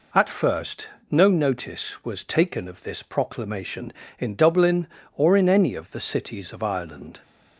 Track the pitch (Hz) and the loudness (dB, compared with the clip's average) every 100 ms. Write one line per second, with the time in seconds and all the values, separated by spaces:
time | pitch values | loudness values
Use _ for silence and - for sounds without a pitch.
0 | _ 185 208 - 139 85 82 - - - | _ 0 0 0 0 0 -6 -12 -16 -20
1 | _ 151 196 175 143 127 - - - - | _ 4 4 4 2 0 -6 -10 -12 -10
2 | 123 101 - - 123 - 90 92 - 92 | -10 -10 -2 0 2 -2 -8 -10 -10 -10
3 | - - 131 - 104 104 92 - - - | -6 -4 -4 -6 -6 -6 -6 -8 -10 -12
4 | - - 120 101 160 170 175 175 165 - | -20 -8 -6 4 4 6 4 2 -2 -14
5 | - - 156 196 185 202 165 87 80 117 | -18 0 4 4 4 4 4 0 -8 -10
6 | - 131 - 101 92 90 107 95 85 76 | -4 -4 -4 -10 -10 -6 -4 -2 -6 -12
7 | 78 - _ _ _ | -16 -18 _ _ _